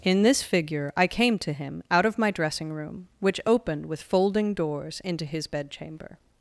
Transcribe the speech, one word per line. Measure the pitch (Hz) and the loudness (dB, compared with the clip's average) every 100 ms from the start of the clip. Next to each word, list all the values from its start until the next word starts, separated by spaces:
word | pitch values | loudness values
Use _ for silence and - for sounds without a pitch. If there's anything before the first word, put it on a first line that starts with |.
In | 185 190 | 4 6
this | 214 277 | 6 4
figure | - 185 156 151 143 | 2 0 0 -4 -4
I | 170 180 | 0 0
came | - 240 214 | 4 2 2
to | - | -2
him, | 143 139 160 - | -6 -6 -10 2
out | 175 | 2
of | 214 214 | 4 2
my | 214 | 0
dressing | 190 156 - 156 | 0 -4 -4 -8
room, | 156 151 175 180 _ | -8 -10 -12 -18 _
which | 196 190 - | 0 0 2
opened | 233 - 151 156 | 2 2 -6 -6
with | 160 | -8
folding | - 190 196 208 208 | 0 2 4 2 0
doors | 196 156 147 156 - | -2 -2 -4 -8 -8
into | 185 165 151 | -6 -6 -4
his | 156 147 | -6 -4
bedchamber. | 147 143 - 156 156 - - _ _ | -6 -6 -12 -14 -14 -18 -20 _ _